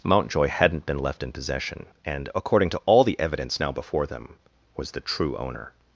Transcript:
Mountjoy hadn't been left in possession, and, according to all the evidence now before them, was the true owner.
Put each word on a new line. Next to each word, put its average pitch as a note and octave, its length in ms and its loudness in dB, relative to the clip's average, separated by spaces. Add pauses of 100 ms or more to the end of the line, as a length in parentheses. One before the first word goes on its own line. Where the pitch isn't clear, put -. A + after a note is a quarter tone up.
Mountjoy D#2+ 440 2
hadn't E2 380 2
been C#2+ 140 -2
left C#2 220 -4
in C2+ 100 -6
possession, C2+ 540 -8 (200)
and, C#2 280 -6
according F#2+ 380 2
to F2 140 -4
all A#2 180 8
the A2 160 2
evidence C2+ 400 -4
now C#2+ 120 -2
before C#2+ 360 -2
them, A#1+ 280 -14 (400)
was - 160 -8
the - 100 -8
true C#2+ 360 -2
owner. A#1 360 -10 (220)